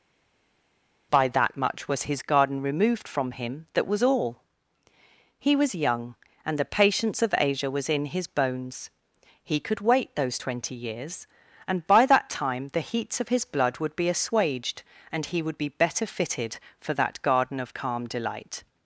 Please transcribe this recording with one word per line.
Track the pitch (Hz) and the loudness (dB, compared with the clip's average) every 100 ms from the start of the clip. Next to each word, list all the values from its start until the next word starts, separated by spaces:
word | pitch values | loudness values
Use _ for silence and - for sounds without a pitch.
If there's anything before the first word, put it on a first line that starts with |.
| _ _ _ _ _ _ _ _ _ _ _ | _ _ _ _ _ _ _ _ _ _ _
By | 143 131 | 4 4
that | 127 120 - | 4 2 2
much | 131 - - | -4 -4 -4
was | 139 | -4
his | - 143 | -2 -4
garden | - 147 135 139 | 2 4 4 0
removed | 139 147 226 233 - | -2 2 2 0 -4
from | - 127 | -4 -4
him | 123 120 143 160 | -4 -6 -8 -4
that | 170 - | -2 0
was | 202 | 2
all. | 247 262 123 120 _ _ _ _ _ _ _ _ _ _ | 2 2 -2 -6 _ _ _ _ _ _ _ _ _ _
He | 277 285 | 2 2
was | 285 | 2
young, | 170 143 120 120 - _ _ - | 2 2 0 -4 -12 _ _ -4
and | 147 | -2
the | 139 - | -2 4
patience | 208 - 226 - | 4 4 -2 0
of | 226 - | 0 2
Asia | 143 139 139 | 0 0 -2
was | 139 135 | -2 -2
in | 147 143 | -2 -2
his | 170 175 | -4 -4
bones. | - 131 127 127 - - _ _ _ _ _ | 0 0 -2 -8 -12 -18 _ _ _ _ _
He | - 151 | -4 -4
could | - 214 | -2 -2
wait | 208 262 - | 2 2 0
those | - 131 - | -2 -2 -2
twenty | - 123 - 123 | -6 -6 -8 -8
years, | 117 113 147 - - _ _ - - | -8 -8 -10 -12 -18 _ _ -14 -4
and | 185 - | -4 6
by | 208 254 | 6 8
that | 262 - | 4 2
time | - 139 127 139 | -4 -4 -4 -4
the | 165 | -4
heats | 135 233 220 - | -2 -4 -4 -6
of | 240 | -2
his | 247 - | -2 -2
blood | 143 123 - | 0 0 0
would | 156 - | -6 -2
be | 175 | -2
assuaged | 175 - 226 170 127 - - - - - | -2 0 0 2 -2 -6 -10 -18 -20 -8
and | 160 151 | -6 -2
he | 175 | -2
would | 160 156 | -2 -4
be | 147 | -6
better | _ 170 - 220 | _ 0 2 -4
fitted | - - - 113 - - _ | -4 -4 -2 -6 -8 -16 _
for | - | -4
that | 143 127 - | 0 0 0
garden | 147 127 127 135 | 2 2 2 -4
of | 123 | -6
calm | - 135 120 120 | -6 -4 -4 -4
delight. | 123 113 107 - - _ _ | -4 -4 -6 -12 -16 _ _